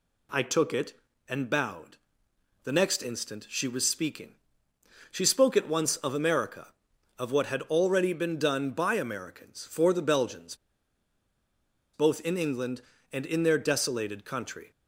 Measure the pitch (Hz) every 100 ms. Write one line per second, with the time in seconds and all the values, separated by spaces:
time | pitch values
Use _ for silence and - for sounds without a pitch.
0 | _ _ _ 143 131 165 151 123 143 -
1 | _ _ - 131 123 147 123 87 85 -
2 | _ _ _ _ _ _ - 147 190 -
3 | 123 117 - 107 - - 131 127 - -
4 | 156 - - _ _ _ _ _ _ -
5 | - - 190 - 262 202 147 160 156 -
6 | 139 143 160 156 107 - - _ _ _
7 | _ - 123 139 131 131 - 160 185 185
8 | 180 160 170 160 147 135 139 123 180 226
9 | 123 101 90 - - - - - 170 175
10 | 151 143 117 - 85 - _ _ _ _
11 | _ _ _ _ _ _ _ _ _ -
12 | 151 - 165 180 156 123 123 123 - _
13 | _ 139 - 165 165 151 147 139 - 120
14 | 107 101 - 131 107 85 - _